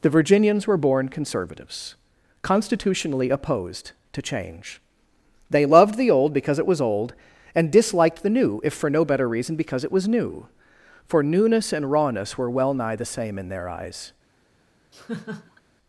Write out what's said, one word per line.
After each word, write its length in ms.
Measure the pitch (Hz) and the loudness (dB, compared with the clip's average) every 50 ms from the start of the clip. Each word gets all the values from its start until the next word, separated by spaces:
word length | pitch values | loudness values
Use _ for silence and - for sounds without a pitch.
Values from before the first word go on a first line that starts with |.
The 80 | - 156 | 2 4
Virginians 560 | 151 160 156 147 196 208 214 208 208 208 202 | 4 4 6 6 4 6 6 2 2 0 0
were 120 | - 202 | 0 0
born 320 | 170 143 139 135 131 131 135 | 2 2 2 2 2 0 -4
conservatives, 840 | - 160 147 - - 107 90 - 80 - - - - - - - - _ _ _ _ _ _ _ _ _ | -6 -8 -8 -4 -4 -6 -6 -6 -12 -18 -18 -16 -16 -16 -16 -16 -18 _ _ _ _ _ _ _ _ _
constitutionally 880 | - - 190 208 214 - 240 - - 208 185 - - 165 139 131 127 123 | -2 0 0 0 0 -2 -4 -2 0 -2 -2 -2 -4 -4 -2 -2 0 -2
opposed 640 | 135 139 - - 139 107 90 87 80 - - - - _ _ _ - | -2 -4 -2 -4 -4 -4 -4 -8 -12 -14 -18 -18 -20 _ _ _ -12
to 80 | 147 | -10
change. 600 | - - 143 110 90 87 82 95 101 - - - _ _ _ _ _ _ _ _ _ _ _ _ _ | -8 -6 -6 -6 -8 -10 -14 -16 -18 -18 -20 -20 _ _ _ _ _ _ _ _ _ _ _ _ _
They 200 | _ - 147 147 | _ 2 2 4
loved 280 | 139 156 165 196 208 214 | 8 8 8 8 8 4
the 140 | 233 262 233 | 0 2 4
old 240 | 160 131 135 156 147 | 4 4 4 2 0
because 240 | 139 - - 143 | -2 0 0 -2
it 80 | 151 - | 0 0
was 160 | 190 180 147 | 0 0 0
old, 320 | 135 113 104 101 110 127 - - - - _ _ _ - _ | 0 0 0 -2 -2 -6 -10 -18 -20 -20 _ _ _ -4 _
and 160 | 165 165 156 | 0 0 6
disliked 540 | 143 214 233 - - 175 165 165 165 - - | 4 4 4 4 2 2 2 2 2 -2 -2
the 60 | 202 | 0
new, 320 | 220 262 240 131 101 - - | 0 2 2 0 0 -2 -4
if 100 | 151 - | -4 -4
for 160 | - - 151 | -2 -2 0
no 160 | 143 160 165 | 2 2 2
better 240 | 147 143 131 135 117 | 2 0 0 0 -2
reason, 260 | 117 113 123 - 160 | -2 -4 -4 -4 -4
because 280 | 156 156 - - 131 160 | -6 -4 -4 -4 -4 -4
it 80 | - | -2
was 160 | - 190 180 | -2 -2 0
new; 400 | 208 233 240 160 95 - - - _ _ _ _ _ _ _ _ _ - - _ | 0 0 0 -2 -4 -8 -12 -16 _ _ _ _ _ _ _ _ _ -20 -20 _
for 160 | _ - 160 | _ 0 0
newness 500 | 143 147 165 190 220 226 226 226 214 - | 2 2 2 2 2 2 2 0 -2 -2
and 200 | 196 156 147 135 | -6 -4 -2 0
rawness 440 | 147 151 151 139 117 98 101 - - | 0 0 0 0 -2 -4 -6 -8 -6
were 140 | - 127 120 | -6 -4 -2
well 240 | 123 131 131 135 139 | 0 0 0 0 0
nigh 220 | 131 117 110 110 | -2 -4 -4 -4
the 100 | 107 120 | -6 -8
same 320 | - - 131 113 110 101 | -8 -6 -8 -8 -6 -8
in 120 | 98 95 90 | -10 -10 -8
their 200 | 95 92 87 90 | -10 -8 -8 -10
eyes. 440 | 85 85 87 87 87 - - - _ _ _ _ _ _ _ _ _ _ _ _ _ _ _ _ _ - - - 226 165 - 220 214 - - _ _ _ _ _ _ _ _ | -10 -10 -12 -12 -14 -16 -18 -18 _ _ _ _ _ _ _ _ _ _ _ _ _ _ _ _ _ -20 -14 -12 -12 -12 -10 -14 -14 -14 -16 _ _ _ _ _ _ _ _